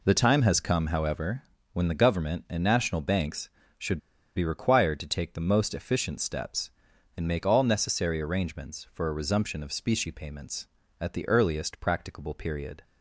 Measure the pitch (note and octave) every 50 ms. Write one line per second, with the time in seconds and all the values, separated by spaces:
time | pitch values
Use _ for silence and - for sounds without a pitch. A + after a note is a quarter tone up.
0 | _ G2 G2 - - A#2+ C3+ D3 B2+ G#2+ E2+ - - - F2 E2+ E2 D#2 D#2+ D#2+
1 | D#2 D#2 D2+ - D#2 F2 A#2 C3+ _ _ _ _ _ _ _ F2 F2 E2+ D#2+ D2+
2 | A#2 B2+ G#2 F2+ D#2+ D2+ F2 - - _ E2 E2+ F2 G2+ A2+ B2 A#2+ - - D#2+
3 | C#2+ - G2 F#2+ D2+ D2+ - - - - _ _ _ _ _ _ - - F#2+ D#2
4 | _ _ _ _ _ _ _ F#2 F2 D#2+ D#2 - - - B2+ B2+ G2+ D#2+ D2+ -
5 | F2 D2+ - - F2 - _ E2 E2 F2+ G2+ G#2+ G#2+ - - C2+ - - B2+ B2+
6 | - - C#2+ - - - - C2 A1+ - - - - - _ _ _ _ _ _
7 | _ _ _ - E2 E2 E2+ E2+ - F#2+ G#2+ B2+ C3+ A#2+ G#2+ G2+ - - - -
8 | F#2 E2+ E2 D#2 D2+ D2+ F2+ F#2+ F2+ D#2 - - C#2 C#2+ D2+ - - _ _ -
9 | E2+ D#2+ D2+ D2+ D2+ E2+ G2+ G#2 G#2 - - D#2 D2 C#2+ - - _ A#2 A2+ -
10 | - E2+ - - D#2 D2 D2 C#2+ C2+ - - - - _ _ _ _ _ _ _
11 | E2 F2 - - - - A2 A#2+ A2 E2+ D#2 D#2 D#2+ - - _ - - F2 -
12 | - - - - D2 D#2 D2+ - - E2 D#2 D2 C#2+ D2+ E2+ - - _ _ _